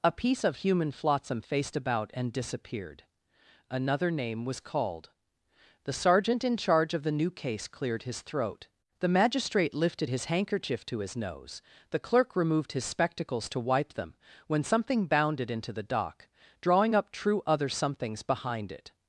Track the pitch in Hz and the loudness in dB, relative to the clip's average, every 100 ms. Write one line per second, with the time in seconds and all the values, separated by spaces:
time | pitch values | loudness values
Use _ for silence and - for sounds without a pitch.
0 | 170 - 247 262 190 139 190 180 156 - | 2 2 0 2 0 2 2 2 2 0
1 | 156 139 - 120 - 143 139 151 131 117 | 2 2 0 -6 0 -2 0 -4 0 -2
2 | 107 127 123 127 120 123 - 113 85 71 | -2 -4 -4 -4 -6 -8 -6 -8 -8 -14
3 | _ _ _ _ _ _ _ 127 135 139 | _ _ _ _ _ _ _ -4 0 0
4 | 175 160 117 110 120 127 - 151 110 82 | 0 0 -2 -4 -6 -6 -4 -2 -2 -4
5 | - _ _ _ _ _ - _ - 135 | -14 _ _ _ _ _ -20 _ -8 2
6 | 185 180 208 240 254 233 - 160 160 165 | 6 6 4 0 0 0 4 4 4 0
7 | 151 151 175 180 139 107 - - 131 113 | 0 0 0 -2 -4 -4 -8 -4 -2 -2
8 | 127 117 - 151 110 87 - _ _ _ | -4 -8 -6 -2 -2 -4 -18 _ _ _
9 | 175 180 233 269 - 208 165 143 165 - | 2 4 4 2 0 2 2 2 0 0
10 | 139 127 - 170 202 - - 120 - 117 | -2 -2 0 -2 0 -4 -2 -6 -4 -6
11 | 98 123 98 71 65 - _ - _ 156 | -4 -4 -6 -6 -14 -18 _ -20 _ -6
12 | - 240 247 185 165 156 147 135 - - | 2 2 4 0 2 2 0 -6 -6 -2
13 | 170 - 165 120 - 131 120 131 147 - | -2 -2 -4 -4 -4 -6 0 0 0 -6
14 | 82 - - - - 151 143 226 220 247 | -8 -12 -20 -20 -2 -2 2 0 2 0
15 | 180 147 151 147 117 117 117 107 101 120 | 2 2 2 0 -2 -4 -6 -8 -2 -2
16 | 85 - - _ - _ 175 180 226 214 | -2 -8 -20 _ -20 _ 2 4 4 2
17 | - - 208 208 - 156 139 - 143 143 | 0 -2 0 0 2 2 0 0 -2 -2
18 | 117 110 - 127 127 117 101 76 - _ | -6 -6 -2 -2 -2 -4 -6 -10 -16 _